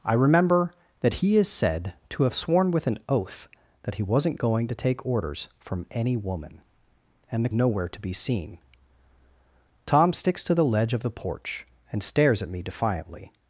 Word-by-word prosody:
I 115 - 0
remember 175 +7 +4 0.3
that - - +2
he 200 +3 +2
is 205 -2 +5
said 85 - +2 0.2
to - - -1
have 125 -4 +1
sworn 180 +2 +3
with 165 -4 -1
an 110 -3 -1
oath 125 -9 -3 0.3
that - - -6
he 105 - -4
wasn't 135 - 0
going 115 0 0
to 125 - -4
take 130 +3 -2
orders 110 - -3
from 90 -2 -8
any 120 +1 -1
woman. 95 -7 -8 0.7
And 115 0 -1
the 125 - -1
Nowhere 110 -6 0
to - - -14
be 95 -3 -7
seen. 95 - +1 1.3
Tom 165 +5 +5
sticks 180 +2 +3
to 175 - +2
the 170 -1 +3
ledge 115 -2 +1
of 115 - -2
the 120 - -3
porch - - -8 0.3
and 105 - -4
stares 140 0 +4
at - - -6
me 90 0 -8
defiantly. 95 -4 -6
120 Hz, 180 wpm, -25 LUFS, 100-150 Hz, 1.3 s, is